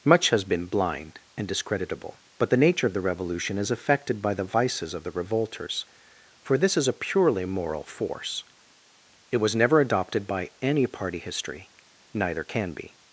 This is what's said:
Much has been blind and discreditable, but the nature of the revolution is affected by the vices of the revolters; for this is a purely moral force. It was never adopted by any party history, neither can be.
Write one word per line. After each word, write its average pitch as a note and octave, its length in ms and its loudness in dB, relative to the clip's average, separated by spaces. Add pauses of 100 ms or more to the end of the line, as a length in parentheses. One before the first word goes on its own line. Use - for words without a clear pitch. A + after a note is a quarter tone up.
Much F3 280 6
has G#2 120 4
been F2+ 220 0
blind E2+ 540 -2 (180)
and G#2 100 -4
discreditable, F2+ 680 -4 (220)
but A#2+ 100 2
the B2+ 80 6
nature D3 300 4
of F#2+ 60 0
the F#2+ 80 0
revolution F2+ 560 -2
is G2+ 120 -2
affected B2 520 0
by G#2 120 0
the G2 100 -4
vices G#2 520 -2
of D#2+ 80 -8
the F2 80 -8
revolters; F#2+ 720 -4 (560)
for C3 160 2
this F#3 180 2
is C#3 120 2
a B2 60 2
purely C3+ 520 2
moral E2+ 380 -4
force. - 600 -6 (880)
It B2 60 0
was G#2+ 180 2
never B2+ 240 6
adopted G#2 460 0
by F#2+ 240 -4 (120)
any C3+ 240 2
party F2 320 -6
history, - 520 -10 (420)
neither E2+ 320 -2
can G2 280 -4
be. - 220 -14 (180)